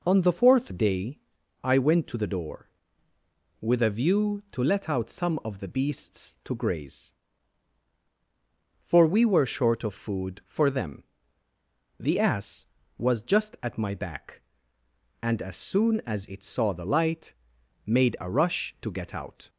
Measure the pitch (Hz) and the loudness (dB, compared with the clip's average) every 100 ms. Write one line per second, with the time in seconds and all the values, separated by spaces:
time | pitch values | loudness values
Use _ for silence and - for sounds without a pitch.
0 | 180 196 180 175 247 262 - 90 107 95 | 4 4 2 4 6 6 2 0 0 2
1 | 104 - _ _ _ _ 131 135 131 170 | -4 -10 _ _ _ _ 2 2 4 2
2 | 160 117 101 92 78 - _ _ _ _ | 0 -4 -2 -2 -6 -10 _ _ _ _
3 | _ _ _ _ _ _ 110 123 117 104 | _ _ _ _ _ _ -2 2 2 2
4 | 147 202 208 208 _ - 131 196 - 139 | 2 2 0 -4 _ -2 0 0 0 -2
5 | 110 - 175 160 113 98 98 131 139 139 | -2 -2 -2 -2 -4 -8 -4 -2 -2 -4
6 | - - - - - 120 113 82 69 - | -8 -10 -14 -14 -8 -2 -2 -2 -6 -12
7 | - _ _ _ _ _ _ _ _ _ | -14 _ _ _ _ _ _ _ _ _
8 | _ _ _ _ _ _ _ _ - 175 | _ _ _ _ _ _ _ _ 4 6
9 | 160 202 233 185 135 - 120 117 110 - | 6 4 4 4 2 2 2 2 -4 -6
10 | - 95 92 95 _ - 143 135 82 69 | -6 -4 -4 -8 _ 0 0 0 -6 -10
11 | _ _ _ _ _ _ _ _ _ _ | _ _ _ _ _ _ _ _ _ _
12 | 123 165 214 104 - - - _ _ - | -2 2 2 0 -4 -8 -12 _ _ -4
13 | 120 117 - 208 - - 120 - 107 98 | 0 0 2 0 0 -8 -8 -4 -4 -4
14 | 90 76 - - _ _ _ _ _ _ | -6 -8 -16 -20 _ _ _ _ _ _
15 | _ _ 117 113 95 - - 190 226 220 | _ _ -4 -2 -4 -4 0 2 2 0
16 | - 107 95 95 - - 110 87 85 143 | -2 -6 -6 -8 -4 0 0 -2 -2 0
17 | 160 160 - _ _ _ _ _ - 120 | 0 -4 -12 _ _ _ _ _ 0 2
18 | 127 - 90 110 180 - - _ 110 90 | 2 0 -2 0 0 -2 -8 _ -8 -6
19 | 87 82 69 _ - | -8 -8 -10 _ -20